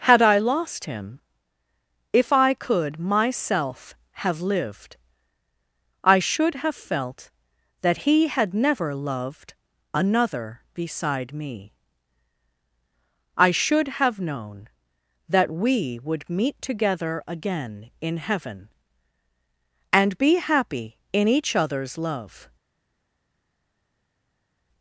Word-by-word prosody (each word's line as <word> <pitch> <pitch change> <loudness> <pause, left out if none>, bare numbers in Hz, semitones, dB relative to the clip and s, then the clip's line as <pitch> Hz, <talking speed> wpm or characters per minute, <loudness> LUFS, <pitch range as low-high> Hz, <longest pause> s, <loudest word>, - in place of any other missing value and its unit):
Had 245 -2 +10
I 210 -3 +7
lost 270 +10 -2
him, 105 +3 -10 0.9
if 250 +2 +4
I 265 0 +6
could 165 - -2
myself 195 - -1 0.3
have 175 -3 -1
lived, 180 - -4 1.1
I 190 +1 +8
should 310 - 0
have 315 - 0
felt 130 - -6 0.5
that 175 -1 +2
he 310 +2 +4
had 235 - 0
never 210 - 0
loved 135 0 -7 0.4
another 190 - 0
beside 145 -5 -4
me; 125 -10 -10 1.6
I 180 0 +7
should 300 - +1
have 250 -6 +2
known 110 - -8 0.6
that 185 -4 +3
we 175 - -1
would 155 +3 -6
meet 210 +11 -2
together 190 -9 -2
again 145 - -7
in 165 +1 -4
heaven 155 - -5 1.2
and 195 -1 +5
be 295 +6 +5
happy 160 - -1 0.2
in 205 +2 +3
each 280 +6 +2
other's 140 -3 -2
love. 155 -10 -7
175 Hz, 100 wpm, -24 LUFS, -, 1.6 s, Had